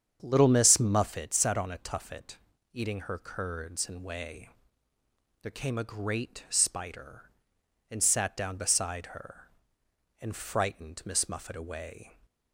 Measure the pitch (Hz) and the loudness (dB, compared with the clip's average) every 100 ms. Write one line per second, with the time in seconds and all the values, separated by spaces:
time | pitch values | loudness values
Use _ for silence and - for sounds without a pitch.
0 | _ _ 127 131 139 123 113 - 113 104 | _ _ 2 8 10 10 8 6 6 4
1 | 98 - 78 - 120 104 92 90 - - | 2 -4 -4 0 2 0 -4 -8 -8 -8
2 | - - - - _ _ _ 127 107 101 | -8 -14 -14 -20 _ _ _ -6 -4 -4
3 | - 90 - - 92 85 82 87 - 90 | -6 -8 -8 -6 -6 -6 -8 -6 -6 -6
4 | 90 85 80 78 - _ _ _ _ _ | -8 -8 -8 -12 -18 _ _ _ _ _
5 | _ _ _ _ 110 - 143 117 110 107 | _ _ _ _ -12 -6 -4 -2 -4 -4
6 | 104 110 123 - - - - 90 90 - | -2 0 -2 -12 -2 2 2 0 -8 -12
7 | 67 - - _ _ _ _ _ _ 110 | -16 -20 -20 _ _ _ _ _ _ 0
8 | - 107 95 - 95 92 - - 87 87 | 2 2 0 -2 -6 -2 0 0 0 -6
9 | - - - - - _ _ _ _ _ | -10 -14 -14 -18 -20 _ _ _ _ _
10 | _ _ 113 - - 113 98 - 80 - | _ _ -8 -8 -2 0 0 -2 -14 -12
11 | - 90 - 82 - 80 85 80 80 - | -2 -2 -2 -6 -8 -10 -8 -8 -10 -14
12 | - - _ _ _ | -20 -20 _ _ _